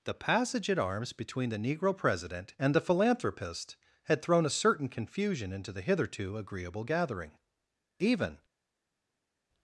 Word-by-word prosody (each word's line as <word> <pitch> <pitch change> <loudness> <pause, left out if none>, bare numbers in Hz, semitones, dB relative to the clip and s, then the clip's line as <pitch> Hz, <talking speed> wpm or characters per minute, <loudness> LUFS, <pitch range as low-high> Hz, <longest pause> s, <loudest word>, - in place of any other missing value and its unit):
The - - -4
passage 240 -2 +1
at 195 -4 +2
arms 105 +6 -2
between 120 +2 -4
the 110 -2 -4
Negro 155 - +1
President 90 - -2
and 135 +1 +3
The 165 - +6
Philanthropist 215 +7 +1 0.3
had - - +2
thrown 170 -2 +5
a 135 - 0
certain 155 - +3
confusion 125 - -3
into 95 +2 -8
the 95 -1 -9
hitherto 110 - -1
agreeable 100 0 -8
gathering. 115 - -2 0.6
Even 230 +8 +1
130 Hz, 135 wpm, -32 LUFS, -, 0.6 s, The